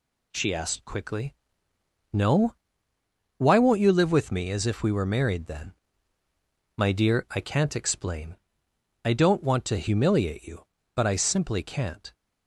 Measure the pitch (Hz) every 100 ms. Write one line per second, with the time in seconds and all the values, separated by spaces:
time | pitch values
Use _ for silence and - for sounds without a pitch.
0 | _ _ _ - 107 82 - - - 104
1 | - 107 139 _ _ _ _ _ _ _
2 | _ 104 101 165 226 _ _ _ _ _
3 | _ _ _ _ 135 208 254 208 202 180
4 | 170 160 - 92 90 101 110 110 110 101
5 | 95 110 135 90 82 78 82 - _ _
6 | _ _ _ _ _ _ _ - 101 98
7 | 110 117 - - - 139 151 120 - -
8 | 92 80 82 87 _ _ _ _ _ _
9 | 117 120 165 202 135 127 - 101 - 104
10 | 147 196 87 - - 82 _ _ _ -
11 | 107 98 - 196 170 104 - - 107 76
12 | - _ _ _